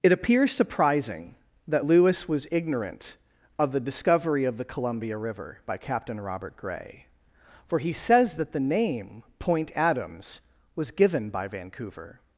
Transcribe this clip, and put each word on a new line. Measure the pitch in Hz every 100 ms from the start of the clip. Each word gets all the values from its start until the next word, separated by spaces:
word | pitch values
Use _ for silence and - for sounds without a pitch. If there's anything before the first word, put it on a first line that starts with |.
It | 185
appears | 175 - 240 277
surprising | - 233 - 151 147 120 82 85 - _ _ -
that | 151
Lewis | 143 170 180 180 -
was | 151 -
ignorant | 170 165 127 98 - - - _ _ _ -
of | 147
the | 135
discovery | 123 - - 170 165 147
of | 131 113
the |
Columbia | 123 - 123 117 113 107
River | 113 101 85 - -
by | 95
Captain | - 120 - 107
Robert | 101 92 92
Gray, | - 98 87 - - _ _ _ _ _ - _
for | 165
he | 160
says | 156 - 240 247
that | 160 156
the | 156
name | 135 185 226 123 98 107 - _
Point | - 160 156
Adams | - 165 131 85 85 - - _ _ _ -
was | 143
given | - 196 160 104
by | 98 98
Vancouver. | 98 92 - 107 82 82 - _